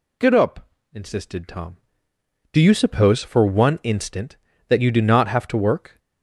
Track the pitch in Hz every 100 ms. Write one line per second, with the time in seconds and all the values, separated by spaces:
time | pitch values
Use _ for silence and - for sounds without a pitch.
0 | _ _ 254 240 131 - _ _ _ 110
1 | 98 101 - 92 85 92 85 90 _ _
2 | _ _ _ _ _ 156 170 214 240 -
3 | 101 107 - 123 104 95 127 160 117 104
4 | - 92 120 _ _ _ _ 117 123 117
5 | 107 117 123 123 - 117 104 151 - _
6 | _ _